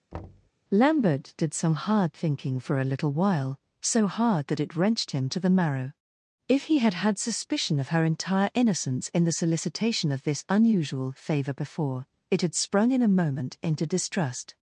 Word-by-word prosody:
Lambert 210 - +3
did 160 -3 -2
some 165 -3 +1
hard 195 +1 +1
thinking 140 -5 -3
for 135 +3 -2
a 130 - 0
little 135 +2 -2
while, 150 -6 0 0.2
so 230 -4 +3
hard 205 -6 0
that 155 - -3
it 150 +3 -4
wrenched 205 +8 +1
him 130 -3 -2
to 185 - -3
the 185 - +1
marrow. 145 -8 +1 0.6
If 270 +3 +3
he 315 -1 +3
had 225 -4 +3
had 200 +3 0
suspicion 230 - -1
of 135 - -3
her 165 -1 +2
entire 190 +5 +1
innocence 190 - +1
in 175 - +3
the 165 -2 +1
solicitation 175 +2 0
of 135 0 -5
this 150 -2 -2
unusual 165 -11 +2
favor 145 -2 -3
before, 140 -2 -5 0.3
it 190 - +2
had 165 -3 -1
sprung 205 +4 +3
in 260 -1 +3
a 210 -5 +5
moment 145 -7 -1
into 160 -1 -1
distrust. 170 -5 -3
165 Hz, 175 wpm, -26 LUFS, 145-200 Hz, 0.6 s, a